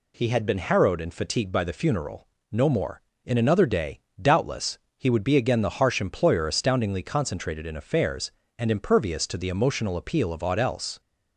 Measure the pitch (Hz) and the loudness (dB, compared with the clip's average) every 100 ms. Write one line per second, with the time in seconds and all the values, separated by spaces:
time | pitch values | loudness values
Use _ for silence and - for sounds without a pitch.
0 | _ - 117 120 107 95 - 202 123 85 | _ -4 0 0 0 -2 2 4 4 2
1 | 82 - 107 127 95 95 87 - 165 101 | -6 -6 -4 -2 -2 -2 -2 -2 0 0
2 | 73 52 _ _ _ 110 147 117 78 - | -4 -10 _ _ _ 0 2 2 -2 -8
3 | _ _ - 123 117 180 156 92 76 - | _ _ -2 2 4 4 4 2 -2 -8
4 | _ - 98 160 - 62 - - _ _ | _ -2 2 2 2 -8 -8 -10 _ _
5 | 131 117 98 143 117 120 98 - 131 - | 0 2 4 2 4 2 0 2 0 2
6 | 95 - 170 95 78 - 131 127 104 95 | -6 0 2 2 0 -2 0 0 0 -4
7 | - 147 139 90 - 78 80 78 - 165 | -4 -4 -4 -6 -6 -6 -8 -10 -4 0
8 | 101 67 - _ _ - 113 104 - - | 0 -4 -10 _ _ -4 -2 -2 2 2
9 | 104 76 - 90 90 92 127 - 107 87 | 2 -4 -4 -4 -4 0 0 0 -4 -4
10 | - 165 95 80 87 92 120 - - - | -2 -2 -2 -2 -2 0 -2 -4 -10 -12
11 | _ _ _ | _ _ _